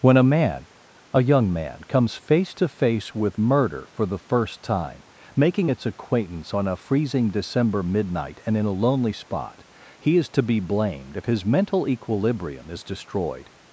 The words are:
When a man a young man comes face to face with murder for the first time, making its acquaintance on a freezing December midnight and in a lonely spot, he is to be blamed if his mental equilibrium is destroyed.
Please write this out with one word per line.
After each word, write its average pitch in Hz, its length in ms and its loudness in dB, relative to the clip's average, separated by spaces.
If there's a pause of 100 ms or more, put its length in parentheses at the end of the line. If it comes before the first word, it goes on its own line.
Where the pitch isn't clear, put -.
When 127 160 8
a 127 60 8
man 127 420 2 (480)
a 131 80 4
young 123 320 4
man 78 340 -6
comes 120 280 2
face 170 400 0
to 180 120 0
face 117 460 -2
with 107 260 -2
murder 110 560 2
for 110 140 -2
the 92 100 -4
first - 460 -2
time, 85 400 -4 (320)
making 160 360 2
its - 180 -4
acquaintance 92 680 -4
on 101 160 -2
a 92 80 -2
freezing 135 540 0
December 104 520 0
midnight 87 640 -2
and 110 140 0
in 107 80 0
a 104 60 0
lonely 117 420 0
spot, - 500 -10 (360)
he 160 160 2
is 170 140 2
to - 120 0
be 113 160 0
blamed 90 580 -2
if 92 100 -8
his 107 200 -2
mental 165 420 0
equilibrium 98 840 -2
is 87 100 -10
destroyed. 80 680 -6 (220)